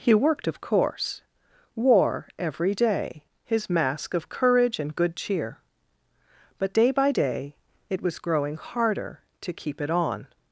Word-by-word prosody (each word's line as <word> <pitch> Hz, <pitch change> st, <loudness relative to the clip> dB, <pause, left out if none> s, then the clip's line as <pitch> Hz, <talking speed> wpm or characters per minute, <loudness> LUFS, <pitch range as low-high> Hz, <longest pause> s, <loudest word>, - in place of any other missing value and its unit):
He 230 Hz, -, +6 dB
worked, 295 Hz, +7 st, +2 dB
of -, -, -3 dB
course; -, -, 0 dB, 0.5 s
wore 235 Hz, -3 st, +4 dB
every 170 Hz, +3 st, -1 dB
day 205 Hz, -8 st, 0 dB, 0.2 s
his 225 Hz, -3 st, -1 dB
mask 155 Hz, -2 st, 0 dB
of 170 Hz, -, -3 dB
courage 245 Hz, -3 st, +3 dB
and 150 Hz, 0 st, -4 dB
good 175 Hz, -1 st, +1 dB
cheer; 175 Hz, -, -3 dB, 1.0 s
but 195 Hz, 0 st, -2 dB
day 230 Hz, +5 st, +5 dB
by 275 Hz, +1 st, +3 dB
day 140 Hz, -, -1 dB, 0.3 s
it 190 Hz, -1 st, -3 dB
was 175 Hz, -3 st, -2 dB
growing 150 Hz, -2 st, -1 dB
harder 230 Hz, +3 st, -2 dB, 0.2 s
to 175 Hz, -, -5 dB
keep 150 Hz, -1 st, -7 dB
it 145 Hz, -, -3 dB
on. 170 Hz, -1 st, 0 dB
180 Hz, 150 wpm, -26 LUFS, 155-230 Hz, 1.0 s, He